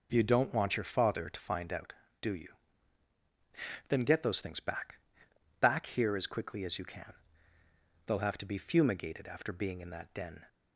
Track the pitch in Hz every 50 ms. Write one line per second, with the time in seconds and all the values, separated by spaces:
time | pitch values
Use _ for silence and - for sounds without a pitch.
0 | _ _ 120 117 110 104 120 120 135 - - 113 101 98 - 110 101 - - 127
1 | 120 107 101 90 82 85 - - - - 92 87 85 85 92 82 - - - _
2 | _ _ _ _ - 110 98 82 - - - _ _ _ _ _ _ _ _ _
3 | _ _ _ _ _ _ _ _ _ _ _ - - - - - - _ 143 131
4 | 123 120 156 - - 120 95 - - - - - _ - - - - - - -
5 | _ _ _ _ - _ _ _ _ _ _ _ - 120 131 160 - - - -
6 | 117 107 101 98 92 - - - 101 - - 104 95 87 - - 92 - - 98
7 | - - - - _ _ _ _ _ _ _ - _ _ _ _ _ _ _ _
8 | _ - 110 98 104 101 98 - 104 95 104 98 - - - 170 156 123 101 90
9 | - 80 78 - - - 87 - - - 90 90 101 95 90 90 87 87 87 82
10 | 82 - _ 104 92 85 82 82 - - _ _ _ _ _